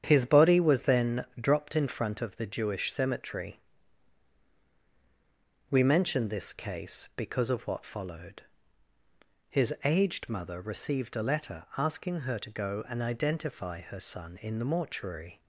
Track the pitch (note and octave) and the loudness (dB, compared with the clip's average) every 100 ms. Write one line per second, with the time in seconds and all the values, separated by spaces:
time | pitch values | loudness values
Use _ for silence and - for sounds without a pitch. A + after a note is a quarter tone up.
0 | - D3 B2 D3 D#3+ F3+ E3 C3 - B2 | 6 4 8 8 10 8 6 4 4 4
1 | A#2+ A#2+ - - B2+ D3 - D#3 C#3 - | 4 0 -4 -4 2 2 2 -2 -2 0
2 | A2+ G#2+ G#2+ - G#2+ A2 G#2+ F#2+ - - | -2 -2 -6 -4 -6 -2 -2 -2 -4 -2
3 | C3 B2 - G2 F2+ - _ _ _ _ | -2 -2 -6 -8 -8 -12 _ _ _ _
4 | _ _ _ _ _ _ _ _ _ _ | _ _ _ _ _ _ _ _ _ _
5 | _ _ _ _ _ _ _ C3+ C3 D#3+ | _ _ _ _ _ _ _ 4 6 4
6 | F#3 C3+ A2 G#2 - - G#2+ F2 F2 - | 2 0 -2 -4 -6 -8 -8 -8 -8 -12
7 | - - A2 - A#2+ A#2+ - F#2+ - G#2+ | -10 -8 -4 -2 0 -2 -2 -6 -6 -8
8 | F#2 E2 F2+ - _ _ _ _ _ _ | -8 -10 -14 -18 _ _ _ _ _ _
9 | _ _ _ _ _ C#3+ A#2 C#3+ C#3 E3+ | _ _ _ _ _ 0 0 0 0 2
10 | G3 - - G#2 F2 F2 G2+ G2+ - C#3 | 2 -2 -6 -6 -4 -8 -6 -6 -2 -2
11 | A#2+ A#2 A2+ D3+ - E2 - - D3+ - | -2 -4 -2 -2 -4 -12 -8 -2 -2 -2
12 | F3+ F3 C3 A2+ A2+ G#2+ G2+ G2+ - A#2+ | -4 -4 -4 -4 -6 -4 -4 -4 -4 -4
13 | A#2+ A#2+ D3 D#3 D3 - F#2 F2 - F#2+ | -2 0 0 0 -4 -6 -8 -8 -10 -10
14 | - - E2+ F2 A2 A2 B2 E3+ E3 - | -8 -10 -10 -10 -6 -4 -2 -2 -4 -6
15 | G2 D#2+ E2+ - | -8 -8 -10 -16